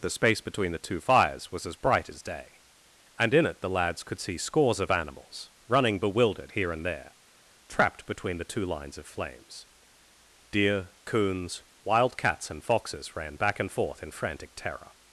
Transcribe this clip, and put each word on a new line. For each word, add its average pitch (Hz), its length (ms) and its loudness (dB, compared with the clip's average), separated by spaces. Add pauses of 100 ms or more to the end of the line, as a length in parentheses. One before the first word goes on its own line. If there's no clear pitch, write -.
The 92 80 -4
space 110 320 2
between 95 300 -2
the 82 140 -6
two 90 140 -4
fires 82 520 4
was 90 160 -8
as 85 80 -8
bright 107 340 2
as 76 140 -16
day, 76 380 -10 (580)
and 117 160 4
in 160 100 8
it 85 160 -2
the 95 80 -2
lads 87 320 0
could - 180 -8
see 90 180 -6
scores 117 420 2
of 92 100 0
animals, 76 640 -2 (160)
running 117 320 4
bewildered 98 540 2
here 92 200 0
and 80 160 -6
there, 80 280 -6 (540)
trapped - 380 0
between 95 300 -4
the 82 80 -6
two 101 200 -4
lines 73 320 -6
of - 120 -16
flames: - 580 -10 (880)
deer, 101 380 2 (140)
coons, 95 600 0 (180)
wild 117 340 2
cats - 320 -2
and 76 140 -10
foxes - 540 -2
ran 76 180 -8
back 104 240 0
and 98 140 -2
forth 95 280 -2
in 78 120 -10
frantic 76 420 -8
terror. - 380 -8 (200)